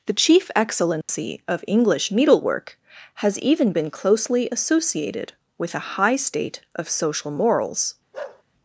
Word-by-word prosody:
The 215 - -1
chief 340 - +5
excellency 175 -7 -2
of 175 - -3
English 215 +1 +2
needlework 295 - +2 0.4
has 205 -2 -1
even 280 -4 +2
been 160 -3 -2
closely 220 +7 +1
associated 320 +7 -1 0.2
with 170 0 -6
a - - -7
high 200 +7 +3
state 275 0 -4
of 170 -1 -7
social 150 -2 -2
morals. 230 - 0
220 Hz, 125 wpm, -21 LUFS, 175-275 Hz, 0.4 s, chief